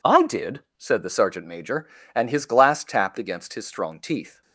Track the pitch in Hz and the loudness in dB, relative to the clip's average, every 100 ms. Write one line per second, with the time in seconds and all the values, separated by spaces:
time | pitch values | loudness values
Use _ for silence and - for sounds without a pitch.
0 | - 311 320 98 85 139 _ _ - 110 | 6 4 4 -2 -6 -10 _ _ -2 -2
1 | 90 - 98 90 85 85 80 143 - - | 0 0 0 0 -12 -14 -8 -8 -8 -20
2 | - 120 117 143 - 117 135 147 - 123 | -6 -4 -2 -2 2 6 6 4 -2 0
3 | 95 - 95 87 - - - - 85 80 | 0 -4 -8 -8 -10 -14 -12 -6 -6 -8
4 | - 139 - _ _ | -6 -6 -6 _ _